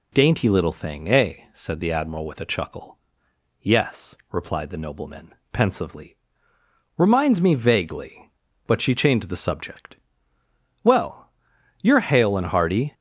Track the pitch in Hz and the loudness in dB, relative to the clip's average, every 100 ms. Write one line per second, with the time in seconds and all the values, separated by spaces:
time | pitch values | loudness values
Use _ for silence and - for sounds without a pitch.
0 | _ - 147 160 117 95 85 - 78 73 | _ 4 4 4 2 2 2 -4 -10 -8
1 | 80 131 101 - _ - - 80 85 80 | 0 2 0 -6 _ -14 -10 -6 -4 -4
2 | 78 80 78 - - - 78 - - - | -4 -8 -10 -10 -8 -6 -6 -10 -18 -20
3 | _ _ _ _ _ _ 95 113 - - | _ _ _ _ _ _ 0 2 0 -10
4 | - - _ 90 - 78 78 76 78 73 | -18 -20 _ -8 -6 -8 -6 -8 -10 -10
5 | 76 - 82 _ _ - 104 - 80 73 | -14 -14 -20 _ _ -2 -2 -2 -10 -10
6 | 78 _ _ _ _ _ _ _ _ - | -20 _ _ _ _ _ _ _ _ 0
7 | 185 247 285 190 185 139 117 113 80 76 | 4 4 4 2 4 4 4 2 0 -10
8 | 65 - _ _ _ _ - 113 - 123 | -12 -18 _ _ _ _ -2 0 0 0
9 | 151 120 87 90 - 73 - - - - | 2 0 -2 -6 -6 -6 -10 -18 -20 -20
10 | _ _ _ _ _ _ _ _ 220 254 | _ _ _ _ _ _ _ _ 2 2
11 | 87 - _ _ _ _ _ _ 202 277 | 0 -12 _ _ _ _ _ _ 2 2
12 | - 135 107 98 87 92 82 98 143 _ | 4 2 4 0 0 0 2 0 -2 _